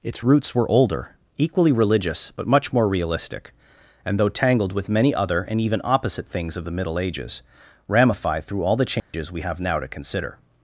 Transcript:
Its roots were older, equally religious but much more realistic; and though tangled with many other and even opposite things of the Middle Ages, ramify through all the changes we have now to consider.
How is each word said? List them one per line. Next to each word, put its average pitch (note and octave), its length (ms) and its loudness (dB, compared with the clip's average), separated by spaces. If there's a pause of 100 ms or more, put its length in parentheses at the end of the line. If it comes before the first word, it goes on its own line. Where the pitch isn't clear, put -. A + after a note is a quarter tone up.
Its A2+ 200 -8
roots C3+ 340 4
were A#2+ 160 0
older, G2 380 2 (260)
equally D#3+ 380 2
religious G#2 600 0
but - 140 -8
much C#3 240 2
more A2+ 160 2
realistic; E2+ 640 -2 (540)
and G2 120 -2
though G#2 120 4
tangled A2+ 420 2
with G2 160 -4
many A2+ 260 4
other F2 280 0
and A2 180 -4
even A2 240 0
opposite - 440 0
things E2+ 280 -6
of E2+ 80 -6
the E2+ 80 -8
Middle F2 260 -4
Ages, D#2 440 -6 (440)
ramify G2+ 540 2
through F#2+ 240 -6
all G2+ 140 2
the C3 80 2
changes D#2+ 460 -6
we E2+ 100 -8
have E2+ 180 -6
now F2+ 180 -2
to C#2 100 -6
consider. - 500 -6 (260)